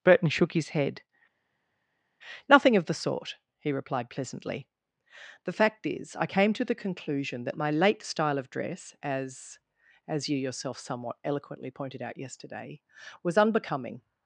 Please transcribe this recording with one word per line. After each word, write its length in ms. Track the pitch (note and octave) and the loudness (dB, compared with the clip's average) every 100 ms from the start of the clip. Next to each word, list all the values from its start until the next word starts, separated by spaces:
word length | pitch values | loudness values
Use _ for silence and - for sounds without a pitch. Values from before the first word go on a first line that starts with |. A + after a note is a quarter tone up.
Burton 260 | - F3 D#3+ | 8 6 6
shook 240 | - E3+ | 2 2
his 160 | E3+ D3 | 2 0
head. 320 | D#3 C#3+ C3 _ _ _ _ _ _ _ _ _ _ _ _ - - - | 0 -2 -4 _ _ _ _ _ _ _ _ _ _ _ _ -20 -18 6
"Nothing 280 | C#4 C4+ G#3 | 8 10 6
of 100 | D#3 | 2
the 80 | |
sort," 420 | D#3 C#3+ C3 - - _ _ | -2 -2 -4 -6 -16 _ _
he 120 | D3+ | -4
replied 380 | C#3 - C3 A#2+ | -4 -2 -6 -4
pleasantly. 580 | - B2+ - - F#2+ - _ _ _ _ - - - | -8 -8 -8 -8 -8 -10 _ _ _ _ -20 -20 -10
"The 80 | - | -8
fact 340 | E3+ A3 A3 D3+ | 2 2 2 -6
is 300 | - - - | -6 -10 -6
I 100 | E3 | 0
came 280 | F#3+ G#3 | 4 4
to 100 | G#3 | 4
the 120 | B3+ A#3+ | -2 -2
conclusion 680 | G3 F3 - C#3+ C#3 B2 | -2 -6 -4 -4 -4 -6
that 140 | B2 - | -6 -4
my 160 | D3+ | -2
late 300 | D3+ F#3+ A3 | 4 4 2
style 360 | - - D3+ C#3 | -6 -2 0 0
of 120 | B2+ | -4
dress, 440 | C#3 - F3+ - _ | -6 -6 -8 -14 _
as 560 | D3 C3+ C3 B2+ - - _ _ _ _ - | -6 -4 -6 -12 -20 -20 _ _ _ _ -6
as 200 | D#3 C#3+ | -6 -2
you 80 | C#3 | -2
yourself 420 | C3 B2+ C3+ A#2+ | -2 -6 -8 -10
somewhat 380 | - B2 A#2+ - | -8 -8 -8 -6
eloquently 460 | D3 C#3+ - - C3 | -4 -4 -6 -12 -12
pointed 320 | - C3+ C3+ | -10 -10 -8
out 160 | A#2+ - | -12 -10
yesterday, 640 | C3 - B2+ G#2+ A#2+ D3 _ - - - | -14 -14 -14 -14 -14 -16 _ -20 -20 -6
was 140 | F3 E3+ | 2 4
unbecoming." 640 | G#3+ G#3+ - C#3+ A#2 B2 _ _ | 4 2 -2 -6 -6 -12 _ _